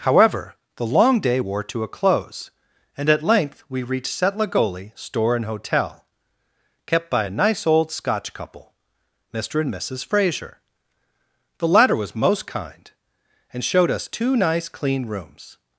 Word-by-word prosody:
However, - - +4 0.2
the 120 - -3
long 225 - +5
day 130 -7 +1
wore 105 -4 -3
to 110 +2 -5
a 110 - -4
close, - - -1 0.4
and 145 +2 -4
at 155 +8 +4
length 160 -11 0
we 130 -1 -4
reached 130 +1 -4
Setlagoli 115 - -1
store 115 -1 -1
and 120 -1 -2
hotel, 110 -1 -3 0.8
kept 165 0 0
by 120 -7 +1
a 100 +1 -7
nice 215 0 +2
old 160 0 +3
Scotch - - -3
couple, - - -14 0.6
Mister 115 +7 -2
and 150 - -2
Missus 130 -1 -5
Fraser. 200 -6 -1 1.0
The 165 - 0
latter 215 +8 +7
was 105 -4 -4
most - - +1
kind, - - -10 0.6
and 125 0 -6
showed 180 -2 +3
us - - -3
two 250 +4 -1
nice 170 -6 +1
clean 135 -5 -3
rooms. 100 -7 -11
140 Hz, 150 wpm, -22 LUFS, 115-170 Hz, 1.0 s, latter